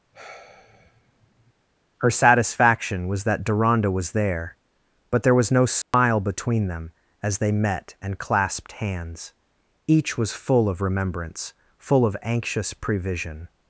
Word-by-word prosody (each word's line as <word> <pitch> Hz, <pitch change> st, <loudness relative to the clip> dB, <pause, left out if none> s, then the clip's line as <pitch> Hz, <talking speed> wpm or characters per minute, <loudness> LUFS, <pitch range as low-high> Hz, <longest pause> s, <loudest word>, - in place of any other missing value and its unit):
Her 125 Hz, -, +3 dB
satisfaction 115 Hz, -5 st, +4 dB
was 100 Hz, 0 st, -4 dB
that 105 Hz, -4 st, -1 dB
Deronda 110 Hz, 0 st, +2 dB
was 95 Hz, -1 st, -3 dB
there; 95 Hz, -6 st, -3 dB, 0.5 s
but 120 Hz, -, +1 dB
there 125 Hz, -2 st, +5 dB
was 125 Hz, -4 st, +3 dB
no 125 Hz, -1 st, +5 dB
smile 125 Hz, -1 st, +2 dB
between 105 Hz, +1 st, -2 dB
them 80 Hz, -1 st, -9 dB, 0.3 s
as 105 Hz, -1 st, -1 dB
they 105 Hz, 0 st, 0 dB
met 105 Hz, -4 st, -2 dB
and 100 Hz, -1 st, -7 dB
clasped -, -, -1 dB
hands; 85 Hz, -5 st, -8 dB, 0.6 s
each 155 Hz, -4 st, +2 dB
was 110 Hz, -5 st, -2 dB
full 120 Hz, -5 st, +2 dB
of 95 Hz, -1 st, -4 dB
remembrance, 95 Hz, -4 st, -4 dB, 0.2 s
full 135 Hz, -3 st, +2 dB
of 100 Hz, -3 st, 0 dB
anxious 115 Hz, -2 st, -3 dB
prevision. 85 Hz, -5 st, -5 dB
105 Hz, 125 wpm, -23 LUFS, 95-115 Hz, 0.6 s, there